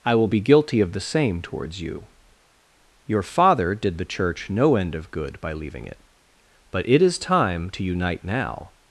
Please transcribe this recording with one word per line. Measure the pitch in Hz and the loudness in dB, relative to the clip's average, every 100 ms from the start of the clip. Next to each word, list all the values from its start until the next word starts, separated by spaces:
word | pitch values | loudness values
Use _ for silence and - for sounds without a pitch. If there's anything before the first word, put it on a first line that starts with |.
I | - | 2
will | 117 110 | 2 4
be | 107 | 2
guilty | 110 147 147 117 | 6 6 6 2
of | 92 | 2
the | 95 | -2
same | - 156 135 85 | -2 0 0 -2
towards | - - - 92 | -6 -10 -10 -8
you. | 80 - - _ _ _ _ _ _ _ _ _ | -8 -10 -14 _ _ _ _ _ _ _ _ _
Your | - 107 | -2 -2
father | 92 - 185 151 87 | 0 4 4 4 0
did | 104 101 85 | 0 -2 -2
the | |
Church | 90 - 90 82 - | -8 -2 -2 -2 -4
no | 98 151 | 2 4
end | 117 87 | 4 0
of | 80 78 | -6 -8
good | 85 71 - | -8 -8 -8
by | 82 | -10
leaving | 78 76 65 | -8 -10 -12
it. | 50 - _ _ _ _ _ _ _ | -14 -16 _ _ _ _ _ _ _
But | 92 101 | -6 4
it | 139 | 4
is | 185 170 | 4 2
time | - 185 110 87 87 | 0 2 2 -2 -6
to | - | -4
unite | 92 90 90 85 | -4 -2 -2 -4
now." | 87 120 78 - - _ _ | -4 -4 -4 -8 -14 _ _